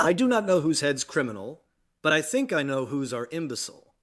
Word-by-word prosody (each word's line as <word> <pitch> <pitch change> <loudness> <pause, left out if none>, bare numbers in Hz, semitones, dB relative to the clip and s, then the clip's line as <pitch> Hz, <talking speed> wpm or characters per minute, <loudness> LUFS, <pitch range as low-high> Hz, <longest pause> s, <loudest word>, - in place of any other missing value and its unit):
I 165 +1 +5
do 255 +9 +3
not 225 -4 +3
know 180 -2 +5
whose 160 0 +2
heads 145 -2 +1
criminal, 110 -8 -4 0.4
but 155 0 +5
I 155 - +6
think 255 - -1
I 150 - +2
know 135 -1 -2
whose 135 -1 -5
are 120 0 -5
imbecile. 155 -9 -7
150 Hz, 225 wpm, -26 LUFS, 130-165 Hz, 0.4 s, I